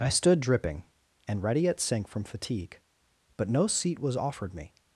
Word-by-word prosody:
I 125 Hz, -, +2 dB
stood 180 Hz, +4 st, +6 dB
dripping, 120 Hz, -, 0 dB, 0.4 s
and 105 Hz, -2 st, -3 dB
ready 150 Hz, +11 st, +2 dB
at 175 Hz, -, +1 dB
sink 110 Hz, -5 st, 0 dB
from 105 Hz, -, -6 dB
fatigue, 100 Hz, -3 st, -7 dB, 0.6 s
but -, -, -1 dB
no 140 Hz, -, +3 dB
seat 175 Hz, -6 st, +1 dB
was 135 Hz, -3 st, -1 dB
offered 130 Hz, -8 st, -4 dB
me. 85 Hz, -5 st, -14 dB
125 Hz, 180 wpm, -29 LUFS, 100-145 Hz, 0.6 s, stood